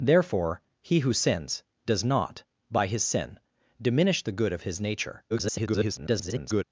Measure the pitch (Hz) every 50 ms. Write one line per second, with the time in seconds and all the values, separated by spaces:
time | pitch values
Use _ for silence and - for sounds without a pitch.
0 | 139 131 156 180 175 - - 95 85 82 85 - _ _ _ _ _ - 165 165
1 | 127 135 110 - - 147 107 85 76 - - - _ _ _ _ _ - 110 95
2 | 104 123 139 120 87 - - - - _ _ _ _ _ 113 110 104 92 104 107
3 | - - - 107 76 58 - - _ _ _ _ _ _ _ _ 113 123 120 143
4 | 180 196 180 - - 117 98 98 113 98 87 85 - 104 85 90 104 104 107 -
5 | - - - - _ _ 110 113 90 104 - - 110 101 110 101 107 107 - -
6 | 71 - 113 95 - - - 135 - - 107 101 92 _